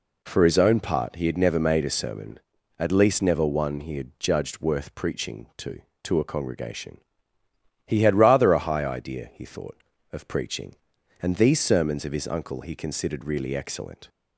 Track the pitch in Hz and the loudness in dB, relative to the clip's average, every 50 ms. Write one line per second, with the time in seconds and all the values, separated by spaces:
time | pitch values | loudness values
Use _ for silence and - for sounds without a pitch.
0 | _ _ _ _ _ - - 101 87 85 78 92 90 107 117 113 - - 82 65 | _ _ _ _ _ -2 4 6 6 6 6 6 4 6 4 2 0 -2 -2 -2
1 | 58 - - 87 85 82 80 90 92 90 78 80 80 80 80 80 71 69 - - | -2 -6 -6 -4 -2 -2 0 2 2 2 2 2 0 2 2 2 0 -2 -4 -6
2 | - 62 53 52 52 53 - - _ _ _ _ _ _ _ - 85 80 92 95 | -6 -8 -8 -10 -12 -14 -16 -18 _ _ _ _ _ _ _ -6 -4 0 4 4
3 | 104 107 98 - 98 90 82 73 80 76 71 76 76 73 73 71 73 80 76 71 | 4 4 4 2 0 0 2 2 0 0 0 -2 -2 -2 -4 -6 -8 -8 -8 -8
4 | 64 64 _ _ - - 85 76 73 - - - 82 80 76 71 69 - _ - | -8 -10 _ _ -2 0 0 0 -2 -4 -10 -4 -2 -2 -2 -2 -4 -10 _ -6
5 | - 87 - - - - 57 53 58 _ _ - - - 50 50 _ _ _ _ | -6 -6 -4 -6 -8 -10 -10 -14 -16 _ _ -12 -12 -12 -12 -12 _ _ _ _
6 | - - 95 78 73 - - 76 69 64 62 - 60 58 53 - - 50 50 - | -4 0 0 0 0 -2 -4 -6 -6 -6 -8 -8 -10 -10 -10 -12 -14 -14 -18 -20
7 | _ _ _ _ _ _ _ _ _ _ _ _ _ _ _ _ _ - 117 107 | _ _ _ _ _ _ _ _ _ _ _ _ _ _ _ _ _ -2 0 4
8 | 110 107 98 101 110 113 131 131 123 101 85 76 - 80 76 76 73 69 65 62 | 4 4 6 8 8 8 8 6 6 4 4 4 2 -2 -2 -2 -2 -4 -6 -6
9 | 57 67 65 62 57 - _ - - - - - - - - _ _ _ _ _ | -8 -8 -10 -10 -10 -12 _ -18 -18 -16 -14 -14 -14 -14 -16 _ _ _ _ _
10 | _ _ - 78 - - - 71 62 - - - 50 50 - _ _ _ _ _ | _ _ -14 -14 -12 -4 -4 -4 -4 -4 -8 -10 -10 -14 -16 _ _ _ _ _
11 | _ _ _ _ - 90 90 101 110 127 160 147 - - 107 87 80 76 73 71 | _ _ _ _ -2 -2 4 4 6 4 6 2 2 2 2 2 2 0 -2 -4
12 | - 73 69 76 - - - 85 78 - 69 65 65 80 78 - - 78 71 - | -6 -6 -6 -6 -6 -4 -6 -6 -6 -6 -10 -10 -8 -12 -10 -8 -8 -8 -6 -4
13 | - 80 76 67 64 73 76 71 65 64 69 69 67 - - - 50 50 50 _ | -4 -4 -6 -6 -6 -6 -4 -4 -4 -4 -6 -6 -6 -8 -10 -10 -10 -12 -14 _
14 | - _ _ _ _ _ _ | -20 _ _ _ _ _ _